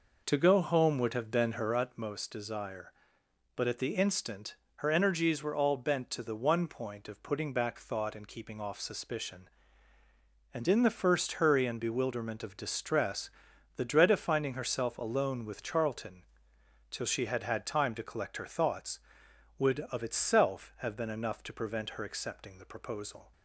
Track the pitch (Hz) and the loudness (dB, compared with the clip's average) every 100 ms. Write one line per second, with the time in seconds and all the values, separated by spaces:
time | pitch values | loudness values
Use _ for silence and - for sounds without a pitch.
0 | _ _ - 143 170 196 160 170 160 143 | _ _ 0 4 6 6 6 6 6 4
1 | 120 123 110 120 117 107 110 120 127 - | 2 0 0 2 2 0 0 0 -2 -4
2 | 110 101 - 110 104 107 101 95 90 _ | -8 -6 -8 -8 -6 -6 -6 -10 -16 _
3 | _ _ _ _ _ - 120 120 131 190 | _ _ _ _ _ -2 -2 0 -2 2
4 | 202 - - 98 107 - _ - 151 160 | 2 0 -6 -10 -12 -16 _ -6 0 2
5 | 196 165 165 151 147 147 143 139 123 139 | 2 2 0 0 -4 0 2 2 0 -2
6 | 123 - 113 110 131 170 170 - 110 104 | -2 -8 -6 0 2 2 0 -6 -10 -8
7 | 104 101 - 143 156 123 120 - - 113 | -12 -14 -4 -4 0 0 -2 -4 -6 -2
8 | 107 104 104 117 110 107 104 98 - 104 | -2 -6 -12 -12 -12 -8 -8 -6 -8 -10
9 | - 117 - 92 92 _ _ _ _ _ | -6 -6 -6 -12 -20 _ _ _ _ _
10 | _ _ _ _ _ 120 120 214 240 - | _ _ _ _ _ -2 2 4 4 4
11 | 185 175 - - 160 139 127 117 117 117 | 4 4 0 2 6 6 4 0 -2 0
12 | 131 120 113 110 104 - 107 - - 156 | 0 -2 -6 -6 -8 -8 -8 -6 0 0
13 | 107 - - - - - _ - 120 151 | 0 -4 -10 -16 -20 -20 _ -6 2 6
14 | 185 202 - 156 143 127 123 - 123 - | 8 6 2 0 0 -6 -4 -2 -2 -2
15 | 113 131 139 127 107 101 - 160 156 - | -2 0 0 -2 -6 -8 -2 2 2 -2
16 | 98 90 - _ _ _ _ _ _ - | -12 -16 -20 _ _ _ _ _ _ -6
17 | 120 - 113 120 113 110 - 151 135 113 | -2 0 0 0 0 -2 0 0 0 -2
18 | - 113 98 - - - 156 95 - - | -8 -6 -6 -6 -6 0 2 0 -8 -12
19 | - - - - - - 135 127 - 123 | -14 -20 -20 -20 -20 0 2 2 -4 -6
20 | 113 - - 226 123 95 - - 120 107 | -4 -4 4 6 6 2 -14 -6 -6 -4
21 | 110 110 113 - - - 110 110 104 - | -6 -4 -4 -4 -10 -6 -4 -2 -6 -8
22 | 101 - 123 - 104 92 92 - - 107 | -8 -6 -8 -10 -16 -18 -16 -12 -8 -6
23 | 104 - - _ | -8 -12 -20 _